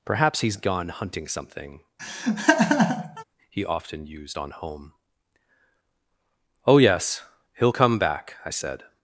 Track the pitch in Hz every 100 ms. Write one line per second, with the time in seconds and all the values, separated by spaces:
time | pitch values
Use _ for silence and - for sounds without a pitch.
0 | - 104 156 - 113 101 101 92 87 -
1 | 98 - 80 - 67 - 71 73 _ _
2 | - - 254 - - - - 285 190 -
3 | - - - _ _ - 92 82 - 78
4 | 76 78 73 78 71 - 82 76 73 _
5 | _ _ _ _ _ _ _ _ _ _
6 | _ _ _ _ _ _ - 143 117 90
7 | - - - _ _ - 120 - 123 113
8 | 87 76 - - - - 71 65 - _